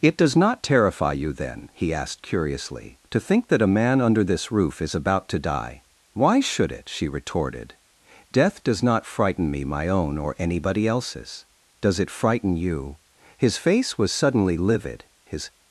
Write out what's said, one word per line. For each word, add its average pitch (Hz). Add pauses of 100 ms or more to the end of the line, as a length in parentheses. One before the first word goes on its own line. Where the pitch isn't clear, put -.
"It 156
does 151
not 202
terrify 98
you, 71
then," 64
he 82
asked 71
curiously, 67 (140)
"to 113
think 220
that 135
a 98
man 120
under 110
this 90
roof 95
is 80
about 92
to 90
die?" 67 (300)
"Why 165
should 101
it?" -
she -
retorted. 69 (560)
"Death 156
does 110
not 120
frighten 92
me 71
my 71
own 85
or 73
anybody 90
else's. 113 (360)
Does 98
it 95
frighten 113
you?" 78 (400)
His 117
face 220
was 101
suddenly 101
livid, 92 (180)
his - (180)